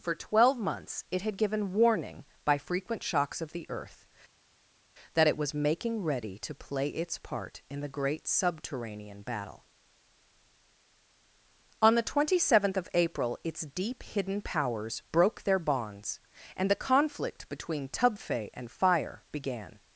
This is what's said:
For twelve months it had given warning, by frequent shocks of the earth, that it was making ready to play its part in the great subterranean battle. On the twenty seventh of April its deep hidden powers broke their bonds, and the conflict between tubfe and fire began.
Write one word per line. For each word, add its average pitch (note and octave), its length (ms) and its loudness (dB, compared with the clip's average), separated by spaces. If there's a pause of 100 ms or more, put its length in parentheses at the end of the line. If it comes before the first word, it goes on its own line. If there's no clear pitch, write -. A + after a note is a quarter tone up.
For E3 140 -2
twelve A#3+ 420 4
months B2+ 540 -4
it F3+ 100 -2
had G3+ 160 -4
given G#3 360 0
warning, F#3+ 520 2 (180)
by D3 140 4
frequent E3 480 -4
shocks - 380 0
of D3+ 100 -8
the E3+ 160 -8
earth, - 400 -10 (1080)
that D#3+ 120 6
it D3 80 4
was D3 200 -2
making E3+ 480 0
ready A#2 360 -2
to - 140 -10
play C#3 360 -4
its - 280 -6
part - 540 -10
in C#3+ 80 -6
the C#3+ 100 -6
great C#3 380 -2
subterranean G#2+ 960 -4
battle. G2+ 420 -6 (2250)
On A3+ 140 8
the A#3 80 4
twenty D4+ 340 2
seventh G3+ 400 4
of F3+ 180 -2
April D3+ 520 2
its D#3+ 160 -4
deep F#3 420 -6
hidden G3 380 -2
powers A#2 600 -2 (100)
broke F3 300 4
their F#3+ 160 2
bonds, A#2 600 -2 (380)
and F#3+ 120 0
the G3+ 60 6
conflict - 720 0
between C#3+ 400 -4
tubfe D#3 680 0
and B2+ 160 -10
fire D3+ 640 0
began. B2 480 -6 (160)